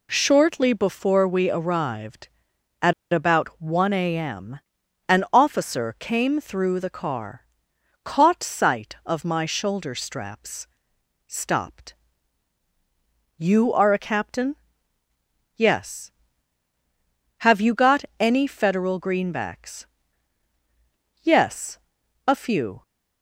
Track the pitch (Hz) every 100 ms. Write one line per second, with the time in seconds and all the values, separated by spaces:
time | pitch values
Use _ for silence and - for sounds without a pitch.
0 | _ - - 277 320 - 254 240 196 -
1 | 196 190 190 185 185 165 165 170 143 107
2 | 107 - - _ _ _ _ _ 175 -
3 | _ 170 170 165 - _ 160 165 196 196
4 | 180 165 156 98 98 135 _ _ _ _
5 | - 185 - 240 294 - - 139 113 -
6 | - 226 262 294 - 190 185 185 180 -
7 | 165 127 104 123 _ _ _ _ _ _
8 | - - 311 359 - - 175 120 110 -
9 | - 165 170 160 160 - 202 196 151 123
10 | - 135 101 104 - - - _ _ _
11 | _ _ _ - - 147 90 _ - _
12 | _ _ _ _ _ _ _ _ _ _
13 | _ _ _ _ 165 214 233 - 208 202
14 | - 214 214 - 262 302 _ _ _ _
15 | _ _ _ _ _ - 220 117 - -
16 | - _ _ _ _ _ _ _ _ _
17 | _ _ _ _ 226 208 220 226 254 285
18 | - _ 226 254 277 - 202 190 185 185
19 | 190 185 185 151 98 82 - - - _
20 | _ _ _ _ _ _ _ _ _ _
21 | _ _ 320 285 131 - - - _ _
22 | _ _ - 185 - 190 110 95 _ _
23 | _ _